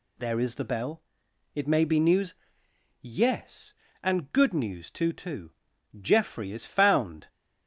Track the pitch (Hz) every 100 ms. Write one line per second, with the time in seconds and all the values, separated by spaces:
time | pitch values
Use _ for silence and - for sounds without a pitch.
0 | _ _ 120 117 123 - - 117 127 165
1 | _ _ _ _ _ 147 143 156 156 156
2 | 160 190 190 - _ _ _ _ _ _
3 | 127 117 247 233 - - - _ _ _
4 | 185 185 139 - 277 175 110 90 82 -
5 | 170 165 180 127 82 _ _ _ _ 107
6 | 98 214 - - 98 107 - - 202 165
7 | 98 78 - _ _ _